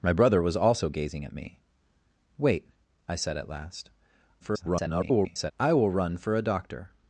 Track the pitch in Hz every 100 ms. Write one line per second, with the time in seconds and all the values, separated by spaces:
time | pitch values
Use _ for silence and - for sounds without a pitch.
0 | 87 87 123 98 85 82 107 117 80 76
1 | 76 76 71 - - - _ _ _ _
2 | _ _ _ - 143 85 - _ _ _
3 | - 85 - 76 - 73 80 - - _
4 | _ _ _ _ - 104 82 87 82 85
5 | - 120 95 - 78 - 139 160 107 95
6 | 87 90 107 110 110 95 - 62 90 _